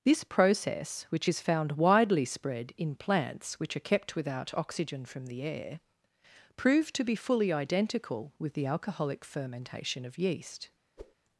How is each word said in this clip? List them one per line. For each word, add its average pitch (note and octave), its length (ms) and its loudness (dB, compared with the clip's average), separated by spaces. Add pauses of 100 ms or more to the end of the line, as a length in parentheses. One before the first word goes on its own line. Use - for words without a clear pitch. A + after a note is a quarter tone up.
This C#4+ 200 6
process, - 840 2
which D#3+ 200 0
is E3+ 140 0
found D#3 320 0
widely F#3 500 6
spread B2+ 540 -6
in D3+ 180 -2
plants C#3+ 640 -2
which - 160 -6
are - 160 -4
kept - 240 0
without C#3 380 -4
oxygen C#3+ 520 -4
from C3 200 -12
the B2 160 -8
air, D3+ 400 -8 (760)
proved D4 400 4
to C4 80 0
be A3+ 120 0
fully G#3+ 360 0
identical D3 840 -2
with D#3 160 -4
the C#3 140 -2
alcoholic D3 580 -2
fermentation B2+ 800 -8
of B2+ 120 -12
yeast. - 520 -4 (720)